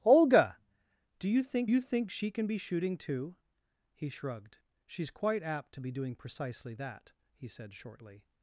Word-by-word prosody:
"Olga! 265 +4 +9 0.6
Do 190 - -2
you 255 +5 +4
think 245 -3 -1
you 250 +4 +5
think 240 -5 -1
she 210 +3 -3
can 220 +2 -2
be 215 0 -1
shooting, 185 -1 -2
too?" 145 +3 -5 0.6
He 150 - -6
shrugged. 120 -6 -9 0.3
"She's 165 -6 -6
quite 215 0 -1
apt 155 -4 -5
to 135 - -12
be 130 0 -6
doing 130 -1 -5
precisely 125 -2 -9
that," 130 -3 -10 0.2
he 125 - -13
said 105 -1 -12
shortly. 105 -3 -17
150 Hz, 170 wpm, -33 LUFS, -, 0.6 s, Olga